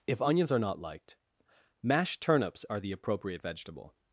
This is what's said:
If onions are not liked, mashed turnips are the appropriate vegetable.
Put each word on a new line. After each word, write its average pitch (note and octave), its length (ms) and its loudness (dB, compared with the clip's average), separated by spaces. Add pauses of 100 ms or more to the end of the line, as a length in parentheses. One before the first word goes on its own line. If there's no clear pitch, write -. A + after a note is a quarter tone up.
If A#2 140 -2
onions D3+ 300 4
are B2+ 80 4
not G2 200 0
liked, D#2+ 360 -12 (680)
mashed D3+ 380 0
turnips C#3+ 480 2
are G#2+ 100 -2
the G2 120 -4
appropriate F#2+ 520 -4
vegetable. E2 540 -10 (180)